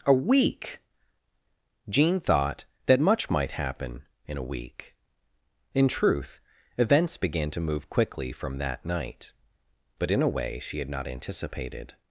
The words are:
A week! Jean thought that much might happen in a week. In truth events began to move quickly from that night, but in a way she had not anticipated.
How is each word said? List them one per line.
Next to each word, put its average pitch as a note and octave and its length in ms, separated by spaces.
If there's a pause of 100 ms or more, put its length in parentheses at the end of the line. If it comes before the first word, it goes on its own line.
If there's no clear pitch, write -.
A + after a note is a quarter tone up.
A C#3 80
week! G3+ 640 (1080)
Jean D#3 320
thought C#2+ 460 (220)
that B2+ 120
much F#3+ 300
might C#2+ 220
happen B1+ 520 (220)
in C#2+ 120
a C2+ 60
week. B1 520 (800)
In C3+ 140
truth F2 520 (380)
events C#3+ 400
began D#2 340
to E2 80
move D#2 300
quickly C2+ 420
from C2+ 260
that C2+ 280
night, E2 480 (680)
but E2+ 100
in G#2 120
a D3+ 80
way B1 300
she - 200
had C#2 100
not C2+ 180
anticipated. B1+ 840 (160)